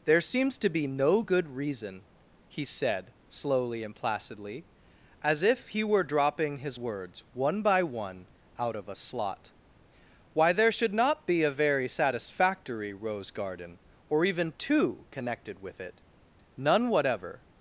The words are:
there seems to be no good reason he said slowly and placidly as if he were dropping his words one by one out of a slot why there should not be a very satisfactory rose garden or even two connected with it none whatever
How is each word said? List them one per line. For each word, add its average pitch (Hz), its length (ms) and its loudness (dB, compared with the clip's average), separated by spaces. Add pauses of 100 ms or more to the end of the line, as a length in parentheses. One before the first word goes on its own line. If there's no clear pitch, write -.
there 160 160 6
seems 254 380 0
to 208 100 2
be 156 180 0
no 135 340 2
good 180 300 0
reason 120 560 -6 (420)
he - 160 -10
said 101 500 -2 (140)
slowly 123 560 -2
and 107 100 -10
placidly 107 720 -6 (560)
as 151 220 2
if 247 260 2
he 214 140 -2
were 208 220 4
dropping 147 520 0
his 123 220 -8
words 101 460 -6 (100)
one 151 300 0
by 190 200 4
one 101 460 -6 (300)
out 117 180 -2
of 98 120 -10
a 95 60 -8
slot - 580 -6 (800)
why 170 200 4
there 220 180 6
should 214 220 0
not 254 340 2
be 175 160 2
a 151 80 4
very 139 380 2
satisfactory 127 1040 0
rose 101 380 -6
garden 90 500 -8 (260)
or 151 160 2
even 170 360 0
two 269 500 0
connected 117 500 -8
with 92 220 -12
it 92 220 -14 (540)
none 190 340 2
whatever 120 560 0 (140)